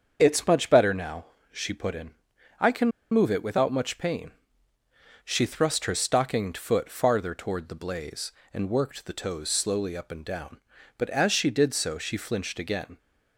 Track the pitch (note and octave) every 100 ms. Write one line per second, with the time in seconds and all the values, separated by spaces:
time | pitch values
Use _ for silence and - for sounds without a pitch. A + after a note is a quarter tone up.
0 | _ _ D3+ D3+ - D#3+ - C3 G#2 F#2+
1 | E2 E2 - _ _ - - D2 G2 E2
2 | D#2+ _ _ _ _ _ A3+ B3 A#3+ -
3 | _ A3+ D#3+ G2 - - C3 C3 - -
4 | F3 D#3+ E2 _ _ _ _ _ _ _
5 | - - - - A#2+ - D#3 - - F#2
6 | - B2+ B2+ A#2+ F#2+ - - G#2+ - -
7 | B2+ A2+ F2+ E2+ - F#2 D#2 E2 F2 F2+
8 | D2 - - _ _ - G2 B2 C#3 -
9 | - - G2 E2 D2+ - - G2+ G2 F2
10 | - E2 D#2 F2+ D2 - _ - - -
11 | A#2+ C3+ F#3+ - D3+ - C#3+ - F2 D#2
12 | - G#2+ - G#2+ - - F2 G2+ - -
13 | _ _ _